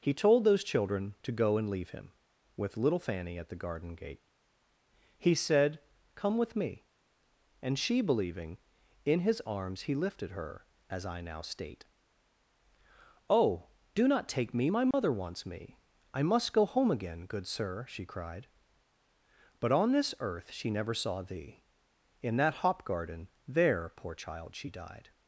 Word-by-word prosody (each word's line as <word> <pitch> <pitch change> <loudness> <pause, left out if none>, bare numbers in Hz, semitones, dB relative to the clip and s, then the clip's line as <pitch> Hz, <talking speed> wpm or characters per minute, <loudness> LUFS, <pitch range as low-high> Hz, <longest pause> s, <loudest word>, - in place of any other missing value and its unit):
He 140 -1 +1
told 220 - +7
those 200 -2 +6
children 100 - -1
to - - -5
go 110 -2 +3
and 110 -1 -1
leave 95 -3 -5
him, - - -14 0.4
With 100 +1 -4
little 145 +10 +3
Fanny 90 - -5
at 85 -1 -10
the - - -9
garden 85 -1 -8
gate - - -13 0.9
He 175 -1 +4
said, 150 0 +4 0.4
come 205 +2 0
with 235 -1 0
me, 210 - -4 0.7
and 130 +1 -1
she 240 - +3
believing, 85 - -1 0.5
In 155 +4 +4
his 225 +4 +2
arms 95 -3 -6
he 145 - -1
lifted 190 +7 -3
her - - -10 0.2
as 95 0 -6
I 85 -3 -7
now 80 -2 -10
state; 80 - -9 1.4
Oh - - +4 0.3
do 230 +5 +5
not 275 -2 +3
take 125 -3 -2
me, 125 +5 +2
my 230 +9 +3
mother 270 +1 +3
wants 90 -7 -5
me, - - -13 0.3
I 135 - 0
must 235 +8 +3
go 215 -2 +7
home 255 +3 +3
again, 90 - -4
good 100 -1 -7
sir, 110 +3 -4
she 100 - -9
cried; 85 -1 -10 1.1
But 120 +2 +2
on 205 - +5
this 285 +1 +3
earth 85 +1 -6
she 115 - -4
never 110 +2 -2
saw 95 -4 -1
thee, 90 -5 -13 0.6
In 120 -1 -1
that 145 0 +3
hop 185 0 +2
garden, 85 +2 -6 0.2
there, 90 - +3
poor - - -10
child, 80 0 -11
she - - -8
died. - - -15
115 Hz, 165 wpm, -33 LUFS, -, 1.4 s, told